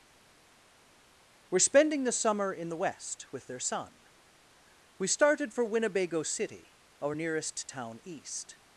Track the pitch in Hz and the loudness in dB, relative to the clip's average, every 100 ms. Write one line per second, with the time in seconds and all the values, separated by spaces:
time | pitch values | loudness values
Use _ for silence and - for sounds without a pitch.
0 | _ - - - - - - - - - | _ -20 -20 -20 -20 -20 -20 -20 -20 -20
1 | - - - - - 185 - 277 311 302 | -20 -20 -20 -20 0 2 6 6 6 2
2 | 254 - 226 208 196 156 170 165 180 - | 0 2 0 2 -2 -2 -6 -2 -2 -2
3 | - - - 131 - 127 - 208 113 - | -12 -14 -12 -12 -10 -8 -4 -6 -8 -16
4 | - - - - - - - - - - | -20 -20 -20 -20 -20 -20 -20 -20 -20 -6
5 | 190 - 294 294 285 247 233 226 220 185 | -2 6 6 6 0 -2 0 0 0 0
6 | 180 165 147 - - 98 - - - - | 0 -2 -2 -4 -6 -8 -20 -20 -20 -6
7 | 143 151 165 160 151 - - 135 117 117 | -6 -4 -4 -4 -4 -8 -12 -10 -10 -12
8 | 190 147 - - - - - | -14 -14 -12 -12 -12 -20 -20